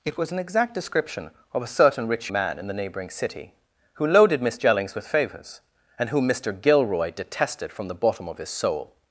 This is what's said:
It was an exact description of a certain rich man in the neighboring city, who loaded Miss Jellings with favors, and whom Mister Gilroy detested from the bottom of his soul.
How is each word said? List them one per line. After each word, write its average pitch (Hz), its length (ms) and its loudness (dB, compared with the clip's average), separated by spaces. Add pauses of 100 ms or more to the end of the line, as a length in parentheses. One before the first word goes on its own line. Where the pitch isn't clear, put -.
It 151 140 -6
was 165 140 -4
an 180 80 -4
exact 214 340 -2
description 151 560 -4 (240)
of 123 80 0
a 120 60 -8
certain 135 400 4
rich 113 240 -4
man 95 260 0
in 92 100 -10
the 98 60 -6
neighboring 95 360 -6
city, - 420 -8 (440)
who 151 120 -2
loaded 175 340 6
Miss 120 160 -2
Jellings 101 380 2
with - 140 -10
favors, - 520 -4 (380)
and 117 120 -2
whom 135 180 2
Mister 120 240 -2
Gilroy 101 580 2
detested - 640 -4
from 98 160 -8
the 90 100 -10
bottom 101 300 0
of 80 100 -10
his 80 120 -12
soul. 78 440 -6 (160)